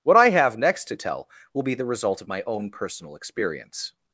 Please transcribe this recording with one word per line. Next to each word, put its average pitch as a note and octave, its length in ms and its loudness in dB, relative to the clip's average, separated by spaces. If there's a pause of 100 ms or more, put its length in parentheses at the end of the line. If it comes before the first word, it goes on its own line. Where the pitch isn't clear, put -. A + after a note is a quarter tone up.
What F3+ 140 6
I A#3+ 140 8
have C3+ 260 4
next D3+ 280 0
to - 100 -6
tell C#2 340 -8 (240)
will C3+ 80 -2
be C3 140 -2
the B2+ 100 -4
result A2+ 360 -2
of F2+ 80 -16
my G2 200 -6
own G#2 240 -4
personal E2 440 -10
experience. - 760 -6 (220)